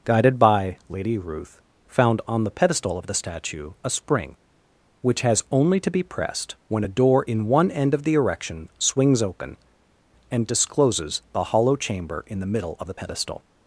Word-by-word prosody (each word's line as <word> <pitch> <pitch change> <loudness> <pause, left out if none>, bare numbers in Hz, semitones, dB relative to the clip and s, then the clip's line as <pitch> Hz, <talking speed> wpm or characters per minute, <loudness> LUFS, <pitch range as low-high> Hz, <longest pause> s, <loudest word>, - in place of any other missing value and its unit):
Guided 120 +3 +4
by 100 -4 +5
Lady 105 +4 -4
Ruth, 80 -5 -11 0.3
found 115 -4 +2
on 115 0 -1
the 105 - -2
pedestal 155 - +1
of 90 - -10
the - - -7
statue 75 -1 -5
a - - -3
spring, - - -1 0.7
which 125 -1 +1
has 115 -7 +3
only 160 +8 +4
to - - -3
be 185 - 0
pressed 180 - -6
when 110 -1 -1
a 105 - -2
door 130 +6 +4
in 110 -2 -3
one 155 +9 +4
end 140 0 0
of 145 -1 0
the 160 0 +1
erection 85 - -1
swings 135 -3 +4
open, 95 -5 -6 0.7
and 120 -3 -1
discloses 115 - +1
the - - -2
hollow 120 +5 +3
chamber 95 - -6
in 105 -4 -8
the 95 - -6
middle 105 +2 -4
of - - -10
the - - -11
pedestal. - - -7
115 Hz, 180 wpm, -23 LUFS, 100-135 Hz, 0.7 s, by